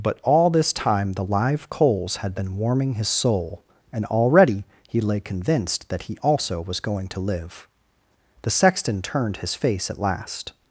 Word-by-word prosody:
But 110 +1 -2
all 165 +3 +6
this 160 -2 +3
time 100 -2 0
the 100 - -4
live 120 +10 -1
coals 100 - +1
had 100 -3 -6
been 95 0 -6
warming 130 +5 0
his 110 -2 -2
soul. 100 -9 0 0.3
And 110 -2 -3
already 115 - +5 0.2
he 115 - -1
lay 105 -1 -1
convinced 95 -3 -2
that - - -5
he - - -10
also 140 - +1
was 90 +2 -5
going 100 -1 -5
to 95 - -8
live. 90 -3 -6 0.8
The - - -2
sexton 150 - +3
turned 110 -1 -3
his - - -4
face - - -1
at - - -9
last. - - -4
105 Hz, 175 wpm, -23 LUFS, 95-130 Hz, 0.8 s, all